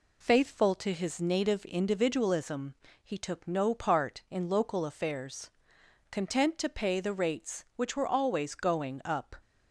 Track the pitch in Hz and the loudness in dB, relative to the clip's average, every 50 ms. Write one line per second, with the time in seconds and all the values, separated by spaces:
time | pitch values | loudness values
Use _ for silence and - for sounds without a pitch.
0 | _ _ _ _ - - 240 254 277 - - - 214 196 185 - - 208 180 160 | _ _ _ _ 4 6 6 6 6 2 2 2 2 2 4 0 -2 -4 -2 -2
1 | 180 160 - - 170 175 180 185 202 208 208 196 - - - 175 190 196 208 185 | -2 -4 -2 -2 0 2 2 2 4 2 2 0 -2 -6 -2 -2 0 0 2 2
2 | 233 254 240 269 233 190 180 160 147 - 156 139 139 139 135 _ _ - - _ | 2 2 2 2 2 2 2 0 -2 -4 -6 -6 -6 -8 -12 _ _ -20 -20 _
3 | _ - 208 185 - - 175 - - 170 175 190 202 220 233 - - 214 175 156 | _ -10 -10 -8 -6 -6 -6 -6 -4 -4 0 2 2 2 0 0 2 4 4 4
4 | 139 120 _ - _ _ - 185 180 170 190 208 226 - - 185 160 147 - - | 4 0 _ -12 _ _ -6 -4 -2 0 2 0 0 0 -2 -4 -4 -4 -6 -4
5 | 175 156 147 135 131 135 - - - - _ _ _ _ _ _ - _ _ _ | -4 -4 -4 -6 -8 -10 -12 -14 -16 -16 _ _ _ _ _ _ -20 _ _ _
6 | _ _ - 208 196 - - 262 277 320 320 - - 302 - - 220 190 185 190 | _ _ -6 -6 -4 0 2 2 2 2 0 -2 -6 -6 -4 -2 0 0 0 0
7 | 180 208 202 190 180 165 156 - _ - - - - _ _ - 247 240 - 269 | -2 -2 -2 0 0 0 0 -4 _ -12 -14 -14 -16 _ _ -4 -4 -4 -2 -4
8 | 269 - - 262 277 262 202 156 147 143 - - - 180 170 160 147 131 131 135 | -2 0 0 0 2 2 0 0 -2 -4 -8 -2 0 0 0 0 -2 -6 -8 -8
9 | - - 160 139 - _ - - _ _ _ _ _ _ | -4 -4 -4 -4 -4 _ -20 -20 _ _ _ _ _ _